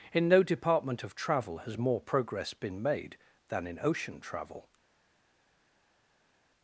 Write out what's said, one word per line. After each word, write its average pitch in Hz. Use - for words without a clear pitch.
In 170
no 185
department 156
of 101
travel 117
has 110
more 120
progress 110
been 98
made 135
than 90
in 87
ocean 143
travel. -